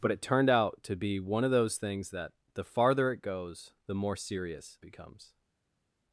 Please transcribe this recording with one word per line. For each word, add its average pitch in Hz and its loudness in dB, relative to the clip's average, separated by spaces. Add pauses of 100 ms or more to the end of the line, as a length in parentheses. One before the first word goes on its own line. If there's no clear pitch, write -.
But 107 2
it - -4
turned 131 4
out 113 4
to 104 -4
be 98 -2
one 101 0
of 131 2
those 117 2
things 98 -4
that 85 -8 (240)
the 98 -6
farther 131 2
it 110 -6
goes 90 -8 (140)
the 101 -4
more 101 0
serious 87 -8
becomes. - -18 (760)